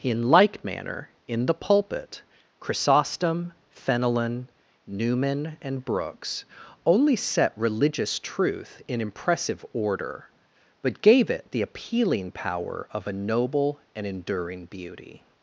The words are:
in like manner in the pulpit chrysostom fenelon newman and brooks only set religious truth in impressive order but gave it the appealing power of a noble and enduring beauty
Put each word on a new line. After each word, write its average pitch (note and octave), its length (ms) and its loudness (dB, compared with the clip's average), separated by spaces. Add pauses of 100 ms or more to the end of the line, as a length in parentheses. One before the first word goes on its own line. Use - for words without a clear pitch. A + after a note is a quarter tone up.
in A#2 300 2
like G3 320 6
manner F#2+ 480 -8 (160)
in A#2+ 180 0
the - 80 2
pulpit - 680 0 (360)
chrysostom E3 920 0 (160)
fenelon A#2+ 800 0 (380)
newman C3+ 760 -2
and C3+ 240 -6
brooks - 600 -4 (420)
only A#3+ 300 4
set - 400 0
religious A2+ 640 0
truth - 680 -4
in A#2+ 140 -4
impressive A2 720 -2
order F#2 580 -4 (520)
but C3 180 -2
gave A3+ 280 8
it - 220 -4
the A2+ 120 0
appealing C#3 680 -2
power F2+ 600 -6
of G#2 160 -6
a G2 40 -4
noble B2+ 680 0 (120)
and G#2 140 -6
enduring F#2 600 -6
beauty - 580 -14 (180)